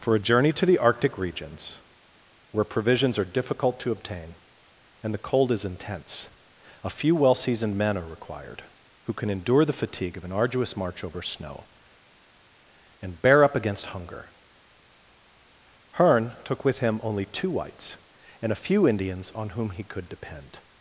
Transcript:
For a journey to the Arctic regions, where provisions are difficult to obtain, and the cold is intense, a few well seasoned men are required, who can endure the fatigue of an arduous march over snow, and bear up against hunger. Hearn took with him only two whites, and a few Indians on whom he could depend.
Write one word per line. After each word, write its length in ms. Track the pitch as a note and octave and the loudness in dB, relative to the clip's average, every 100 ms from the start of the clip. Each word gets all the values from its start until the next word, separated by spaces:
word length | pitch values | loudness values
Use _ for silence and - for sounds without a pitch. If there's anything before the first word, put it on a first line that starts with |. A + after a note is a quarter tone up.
For 140 | - | 4
a 140 | A2 G2+ | 2 6
journey 220 | A#2+ D3 | 6 6
to 120 | D3 | 4
the 140 | F#3 F3+ | 4 6
Arctic 400 | A#2+ A#2 C#3 - | 6 4 0 0
regions, 580 | F2+ D#2 D2 D2+ - - - - _ _ _ _ _ | -6 -6 -12 -12 -14 -14 -20 -20 _ _ _ _ _
where 140 | G#2+ | -2
provisions 540 | G#2 A#2+ G#2+ B2+ C3+ G#2 | 0 0 2 4 2 0
are 60 | |
difficult 540 | F#2 B2+ - - B2+ - | -2 -2 -2 0 0 0
to 100 | B2 | -4
obtain, 420 | G#2+ - F#2 E2 E2+ _ _ _ _ _ _ | -4 -6 -12 -12 -18 _ _ _ _ _ _
and 100 | G#2+ | -6
the 100 | G#2+ | -6
cold 280 | - C3+ B2+ | 0 2 2
is 120 | A2+ | 0
intense, 640 | G2 F2+ - F#2 - - - - _ _ - - | -2 -8 -10 -10 -8 -10 -10 -18 _ _ -20 -10
a 60 | G2 | -10
few 260 | - D3 | -2 2
well 200 | E3+ C3+ | 4 4
seasoned 420 | B2 - A2+ A2 G2 | 4 0 0 -2 0
men 220 | G#2+ G2 | 0 0
are 160 | E2 | -6
required, 480 | D#2 - D2 B1 - - _ _ _ | -14 -14 -14 -14 -16 -18 _ _ _
who 100 | - | -10
can 160 | G#2+ G#2+ | -6 -4
endure 340 | G2 F2+ C3 | -4 2 4
the 160 | D#3 - | 4 0
fatigue 380 | - - F2+ E2+ | -6 -4 -6 -6
of 80 | |
an 60 | F2 | -6
arduous 440 | F#2+ B2 B2+ A2+ | 0 0 0 -4
march 280 | - F2+ - | -4 -6 -6
over 180 | F2+ F2 | -10 -8
snow, 440 | - - D2+ C#2+ - _ - - _ _ _ _ _ _ _ _ _ _ | -8 -10 -12 -14 -18 _ -20 -20 _ _ _ _ _ _ _ _ _ _
and 200 | F#2+ F2 | -12 0
bear 220 | B2+ D3 | 6 8
up 100 | C#3+ | 6
against 340 | C3 A2 G2+ - | 2 -2 -4 -8
hunger. 440 | F#2+ F2 A2 - - _ _ _ _ _ _ _ _ _ _ _ _ _ _ _ - | -10 -12 -14 -18 -20 _ _ _ _ _ _ _ _ _ _ _ _ _ _ _ 4
Hearn 360 | F3+ A#2+ A#2 - - | 6 6 2 -8 -6
took 180 | C3 | 0
with 160 | C#3 - | 0 0
him 220 | A#2+ G#2+ | 0 0
only 220 | A2+ G2+ G2 | -2 -4 -4
two 260 | - F#3+ | -4 -2
whites, 460 | B2+ D2 - - - - _ - - | -2 -6 -10 -12 -12 -20 _ -20 -8
and 80 | A2+ | -4
a 140 | G2+ | -4
few 240 | - G3+ D#3+ | 0 4 4
Indians 420 | G#2 F#2+ F#2 F#2 A2+ | 4 -2 -6 -10 -8
on 140 | G#2+ | -8
whom 220 | F#2+ A2 | -4 -4
he 120 | F2+ | -6
could 240 | G#2 G2 F2+ | -8 -10 -10
depend. 520 | E2+ - D#2 C2+ - _ _ | -16 -14 -16 -18 -20 _ _